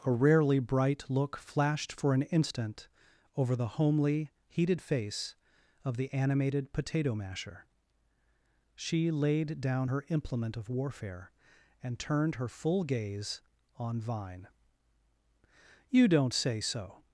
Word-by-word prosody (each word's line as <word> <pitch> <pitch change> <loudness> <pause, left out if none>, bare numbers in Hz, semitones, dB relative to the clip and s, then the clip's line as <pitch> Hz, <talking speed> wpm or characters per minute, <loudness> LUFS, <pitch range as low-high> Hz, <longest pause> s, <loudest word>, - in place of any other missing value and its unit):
A 130 - +3
rarely 140 +2 +6
bright 130 +3 +1
look 135 +1 0
flashed 145 0 0
for 140 -2 +1
an 135 +1 +3
instant 140 -9 -1 0.5
over 125 -2 +2
the 120 -1 -1
homely, 150 +2 +2 0.2
heated 175 0 +1
face 115 -10 -3 0.5
of 130 -3 -3
the 130 +1 -3
animated 135 0 +1
potato 155 -3 -1
masher; 95 -3 -9 1.1
she 165 0 0
laid 150 0 0
down 130 -1 0
her 140 +2 -2
implement 120 -8 -2
of 115 0 -9
warfare, 110 -9 -6 0.5
and 120 -2 -6
turned 150 +2 0
her 125 -1 -4
full 165 - -1
gaze 105 -7 -4 0.4
on 115 -1 -4
Vine," 105 -4 -7 1.4
You 250 -1 +8
don't 140 -8 +4
say 115 -6 +1
so - - -4
135 Hz, 125 wpm, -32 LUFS, 120-150 Hz, 1.4 s, You